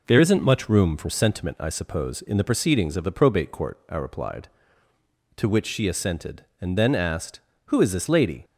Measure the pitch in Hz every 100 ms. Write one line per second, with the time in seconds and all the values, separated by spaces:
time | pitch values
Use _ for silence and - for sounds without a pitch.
0 | - 120 165 202 131 131 - 104 90 76
1 | 85 - 110 - 80 - 78 - - 85
2 | 65 - - 104 98 117 165 135 80 90
3 | 85 - 139 95 71 - 71 - _ 85
4 | 65 - 55 50 - _ _ _ _ _
5 | _ _ _ - 107 104 - - 101 87
6 | 101 82 - - _ _ 90 92 117 127
7 | 87 82 - - _ _ _ 285 127 90
8 | - 165 104 64 -